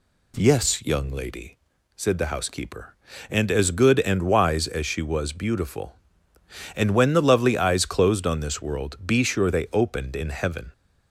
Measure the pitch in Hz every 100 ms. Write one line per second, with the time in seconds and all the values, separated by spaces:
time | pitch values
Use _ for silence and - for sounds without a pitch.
0 | _ _ _ - 107 143 - - - 73
1 | 67 67 64 - 64 _ _ _ _ -
2 | 107 90 78 69 - - 65 - - _
3 | _ - - 107 107 101 95 90 131 131
4 | 95 95 87 107 87 80 82 78 76 -
5 | 76 78 76 82 104 110 80 - 50 _
6 | _ _ _ _ _ - - - 107 104
7 | 131 165 143 123 123 117 92 92 - -
8 | 95 107 87 80 73 - 73 71 69 -
9 | 92 117 123 - 95 85 - 101 117 -
10 | 65 67 78 - 95 76 58 _ _ _
11 | _